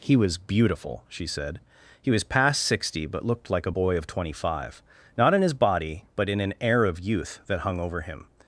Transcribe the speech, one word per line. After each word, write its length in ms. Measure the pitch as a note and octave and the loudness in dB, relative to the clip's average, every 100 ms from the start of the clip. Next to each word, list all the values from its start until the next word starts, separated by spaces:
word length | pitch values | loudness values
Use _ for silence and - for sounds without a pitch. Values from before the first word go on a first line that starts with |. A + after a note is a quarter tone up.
"He 140 | - | 6
was 240 | C3+ G2 E2 | 6 6 0
beautiful," 640 | - G2+ A2+ E2 D2 A#1+ _ | -2 2 2 2 -6 -12 _
she 200 | - D#2+ | -10 -8
said. 320 | - C#2+ F2 _ _ - _ | -6 -8 -10 _ _ -20 _
"He 80 | - | 0
was 140 | A2 | 2
past 400 | - C3+ C#3 C#3+ | 2 2 4 2
sixty 420 | - A2 - D#2+ | 0 -2 -2 -6
but 180 | D#2 F2+ | -6 -4
looked 280 | A2+ A#2 - | -4 -4 -2
like 160 | F#2 F#2+ | -2 -2
a 40 | |
boy 280 | F2+ F#2 F2 | 0 0 0
of 100 | D#2+ | -2
twenty 240 | - E2 | -6 -6
five, 500 | D2+ F2 D#2 A#1+ - _ - - - | -4 -4 -4 -8 -16 _ -20 -12 2
not 180 | B2+ | 4
in 80 | G3 | 4
his 100 | F#3 | 2
body, 520 | C#3 G#2+ F2 D#2+ D#2 - | 4 2 2 -2 -8 -8
but 140 | - G2+ | -4 -2
in 100 | G2+ | 0
an 160 | G2 - | -2 -2
air 240 | A#2+ A#2+ | 0 2
of 160 | G#2 E2+ | 2 0
youth 400 | F#2 G#2 C#2+ - - | -2 -2 -4 -12 -6
that 140 | F#2 | -4
hung 200 | G2 F2+ | -2 -4
over 220 | F2 E2+ | -4 -6
him. 240 | D#2+ D2 - _ | -8 -14 -18 _